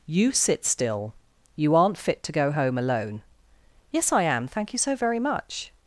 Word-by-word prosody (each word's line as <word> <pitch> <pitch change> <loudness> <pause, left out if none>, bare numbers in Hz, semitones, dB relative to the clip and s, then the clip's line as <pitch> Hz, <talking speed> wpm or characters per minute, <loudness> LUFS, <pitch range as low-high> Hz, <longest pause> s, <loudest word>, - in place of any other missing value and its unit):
"You 195 +11 +2
sit - - +2
still; 110 -3 -1 0.4
you 150 +1 +2
aren't 180 +2 +5
fit - - -3
to 165 - -6
go 145 -2 0
home 130 -4 0
alone." 110 -4 -3 0.7
"Yes, 325 +1 +1
I - - +4
am, 130 -7 0
thank 210 +7 -6
you 250 - -7
so 275 +3 +2
very 235 -2 -1
much." 285 +4 -4
155 Hz, 185 wpm, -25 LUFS, -, 0.7 s, aren't